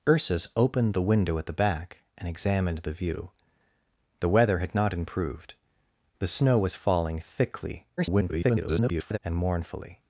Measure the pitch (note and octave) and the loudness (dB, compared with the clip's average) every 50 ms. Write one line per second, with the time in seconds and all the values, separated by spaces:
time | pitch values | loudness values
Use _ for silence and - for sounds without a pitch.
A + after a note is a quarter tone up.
0 | _ D3 D#3+ D#3+ - - F2+ E2 - - _ A2+ A#2+ C3 - C3 A#2 A2 G2+ F#2+ | _ 4 4 4 4 0 0 0 0 -2 _ 2 2 2 2 2 0 2 2 0
1 | F2+ G2 A2 G#2+ F#2+ E2+ E2 D#2+ - - D#2+ - G#2 G#2 E2+ D#2 F2 - - _ | 2 4 4 4 4 2 0 -2 -4 -6 -2 0 0 0 0 -2 -8 -14 -18 _
2 | _ _ _ - - F2 E2 - - G2 G2 F#2+ F#2 F2 E2 D#2 - E2+ D#2 - | _ _ _ -10 -8 -8 -6 -2 0 0 2 2 2 0 -2 -4 -6 -8 -6 -4
3 | F#2 E2+ - - F2+ F2+ _ _ _ _ _ _ _ _ _ _ _ _ _ _ | -4 -4 -4 -6 -8 -12 _ _ _ _ _ _ _ _ _ _ _ _ _ _
4 | _ _ _ _ - F2 F#2 A2 A#2+ G#2+ F#2+ E2+ F2+ - - G#2 G#2 G2+ - E2+ | _ _ _ _ 0 4 4 6 6 4 2 0 -2 -2 0 0 0 0 0 -4
5 | E2+ - - G2 F2 C#2+ C#2 D#2 - - - _ _ _ _ _ _ _ _ _ | -6 -6 -4 -6 -4 -4 -6 -10 -16 -20 -20 _ _ _ _ _ _ _ _ _
6 | _ _ _ _ G2 F2+ - - C#3 C3 B2+ A2+ F#2+ F#2 - - - G2+ F#2 F2 | _ _ _ _ -4 -4 0 0 2 4 4 2 2 0 -2 -2 0 0 2 2
7 | E2 D#2+ D#2+ D#2+ - - - - B2+ - - - - - - - _ _ _ - | 0 -2 -6 -8 -10 -12 -2 -2 -2 -2 -2 -10 -10 -10 -10 -12 _ _ _ -2
8 | - E2+ F2+ G2+ F#2+ F2+ - E2 F2 B2 A#2 F#2+ E2 E2+ - - A#2 - E2+ D#2+ | -2 2 2 2 0 0 -2 0 2 2 2 2 0 -2 -2 0 0 0 -2 -4
9 | - - G#2+ G#2+ - F2 E2 E2+ F2 F#2 F2+ E2+ E2 - - C#2+ - - E2+ _ | -4 -4 -8 -6 -4 -4 -2 0 0 0 -2 -2 -4 -6 -10 -12 -12 -14 -18 _
10 | _ | _